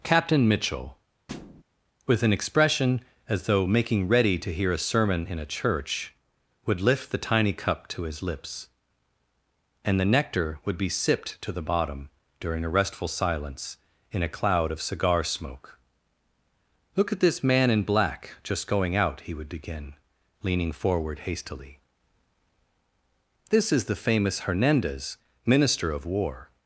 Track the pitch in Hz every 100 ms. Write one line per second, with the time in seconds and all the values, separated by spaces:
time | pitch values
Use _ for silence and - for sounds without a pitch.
0 | - 165 170 151 113 104 - 67 65 -
1 | _ _ - - - - _ _ _ _
2 | - 113 113 101 - - 156 - 131 127
3 | - _ - 101 - 101 92 113 117 107
4 | 92 120 110 90 - 80 95 87 - 117
5 | 107 87 82 85 73 - 123 78 73 -
6 | - _ _ _ _ _ - 92 101 131
7 | - - - 113 107 - - 82 - -
8 | 82 80 90 78 - - - _ _ _
9 | _ _ _ _ _ _ _ _ - 95
10 | 95 127 147 - 80 78 - 85 95 -
11 | - 135 - - - 87 80 85 78 69
12 | 69 _ _ _ 85 82 82 92 98 -
13 | 90 - 90 80 73 67 - - _ _
14 | _ 98 82 - 104 90 80 80 - 82
15 | 90 87 78 - 76 65 - - _ _
16 | _ _ _ _ _ _ _ _ _ -
17 | 208 185 180 - 131 131 127 110 95 104
18 | 90 78 - - - 98 - 101 90 95
19 | 87 73 - 76 73 85 - 78 69 -
20 | _ _ _ _ 95 90 82 - 98 87
21 | 78 76 - 82 - 73 69 67 _ _
22 | _ _ _ _ _ _ _ _ _ _
23 | _ _ _ _ _ 220 208 143 101 98
24 | - 113 101 - - 90 131 151 80 69
25 | - - _ _ - 135 139 - 85 73
26 | 76 98 85 65 - _